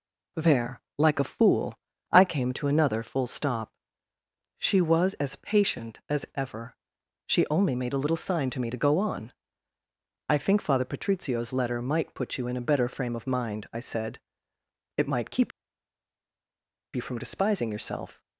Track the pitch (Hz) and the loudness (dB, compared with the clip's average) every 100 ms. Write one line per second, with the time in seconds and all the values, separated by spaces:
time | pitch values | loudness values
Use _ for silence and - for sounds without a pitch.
0 | _ _ _ - 165 131 120 127 _ - | _ _ _ 0 2 4 2 -8 _ 2
1 | 156 147 170 - 220 117 123 - _ _ | 2 2 -2 4 4 4 -2 -10 _ _
2 | _ 170 190 147 127 127 147 147 147 110 | _ 6 6 2 -2 -2 0 2 2 0
3 | 113 135 127 - 143 117 110 _ _ _ | -2 -2 -2 -2 -2 -2 -6 _ _ _
4 | _ _ _ _ _ _ - 190 160 165 | _ _ _ _ _ _ 0 2 4 4
5 | 185 185 143 - - 214 196 - 113 - | 2 0 -4 -4 0 2 2 -2 -10 -14
6 | _ 147 - - 135 113 117 _ _ _ | _ -4 -2 -6 -6 -8 -12 _ _ _
7 | _ _ - - - 160 190 123 123 139 | _ _ -2 0 2 2 2 0 0 0
8 | 147 160 - 170 131 127 117 117 143 160 | 0 -2 -2 0 0 -2 -4 0 2 2
9 | 208 104 113 _ _ _ _ _ _ _ | 0 -4 -10 _ _ _ _ _ _ _
10 | _ _ - 147 - 202 - 135 123 139 | _ _ -2 0 2 0 2 0 0 -4
11 | - 196 - 117 117 131 120 120 123 160 | -2 -2 -2 -4 -2 -2 0 -2 -2 -2
12 | - - 127 - 120 127 123 143 123 - | -4 -6 -6 -4 -4 -4 0 2 0 -2
13 | 123 117 131 127 117 107 - 117 - 113 | -4 -4 -2 -2 -2 -6 -6 -10 -6 -4
14 | 110 123 _ _ _ _ _ _ _ - | -4 -8 _ _ _ _ _ _ _ -4
15 | 147 131 113 - 247 - _ _ _ _ | 0 -2 -2 -2 -2 -4 _ _ _ _
16 | _ _ _ _ _ _ _ _ _ 127 | _ _ _ _ _ _ _ _ _ -8
17 | - 120 - - 202 202 113 107 - 107 | -6 -8 -8 -2 -2 0 -2 -4 -6 -6
18 | 107 - _ | -8 -14 _